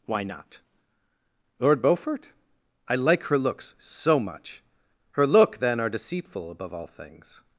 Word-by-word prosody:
why 105 -2 -3
not. 100 -1 -13 1.0
Lord 145 +4 +4
Beaufort? 285 - 0 0.6
I 120 - 0
like 160 +7 +3
her 145 - +2
looks 130 -4 -4
so - - 0
much." - - -11 0.5
"Her 140 0 +2
look 220 +8 +6
then 120 -2 0
are 115 -1 -1
deceitful 165 - -8
above 90 +1 -12
all 85 -1 -10
things. - - -20
130 Hz, 140 wpm, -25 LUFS, 105-165 Hz, 1.0 s, look